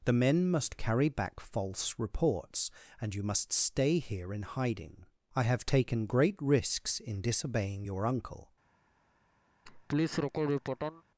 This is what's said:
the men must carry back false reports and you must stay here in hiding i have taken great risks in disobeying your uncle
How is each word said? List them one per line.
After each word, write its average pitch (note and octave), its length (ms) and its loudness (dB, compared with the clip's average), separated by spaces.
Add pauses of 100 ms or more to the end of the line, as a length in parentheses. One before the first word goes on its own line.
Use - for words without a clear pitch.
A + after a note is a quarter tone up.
the B2+ 100 2
men C#3+ 360 4
must E3 280 0
carry B2 320 2
back - 300 -4
false - 600 -4
reports - 720 0 (280)
and G#2+ 140 -6
you G2+ 80 -6
must G#2 320 0
stay D3 460 2
here F#2+ 340 -6
in G#2 80 -6
hiding G2 640 -6 (300)
i C3 80 2
have A#2+ 200 2
taken A#2 440 2
great D3+ 340 2
risks - 580 2
in G2 220 -6
disobeying G2+ 680 0
your G2 240 -4
uncle - 460 -4 (2750)